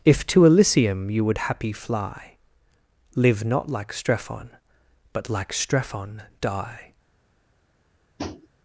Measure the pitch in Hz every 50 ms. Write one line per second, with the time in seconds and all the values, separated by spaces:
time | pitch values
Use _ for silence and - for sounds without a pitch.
0 | _ 156 143 - - - - 185 170 160 160 196 208 - - 151 120 101 95 95
1 | 95 101 107 110 107 110 110 - - - 123 - 117 110 104 - - - 120 107
2 | 101 98 - - - - _ _ _ _ _ _ _ _ _ _ _ _ _ _
3 | _ _ _ 131 123 127 113 104 110 113 120 143 - - 127 104 104 - - -
4 | - - 117 107 - - 113 110 - 120 - _ _ _ _ _ _ _ _ _
5 | _ _ _ 110 107 - 110 98 95 - - - - - - 131 - - - 104
6 | 98 101 107 107 104 - _ _ - 113 98 98 - 117 117 - - - _ _
7 | _ _ _ _ _ _ _ _ _ _ _ _ _ _ _ _ _ _ _ _
8 | _ _ _ _ - - - - _ _ _ _